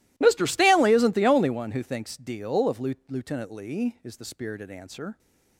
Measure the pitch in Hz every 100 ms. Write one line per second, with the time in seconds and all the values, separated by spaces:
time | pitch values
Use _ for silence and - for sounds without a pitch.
0 | _ _ 453 - - - 381 370 220 233
1 | 233 202 214 277 151 120 113 127 120 120
2 | 107 - 123 110 101 165 247 117 131 127
3 | _ 131 - 139 104 107 101 170 240 -
4 | 120 - 117 - 110 107 98 92 95 -
5 | 165 - _ _ _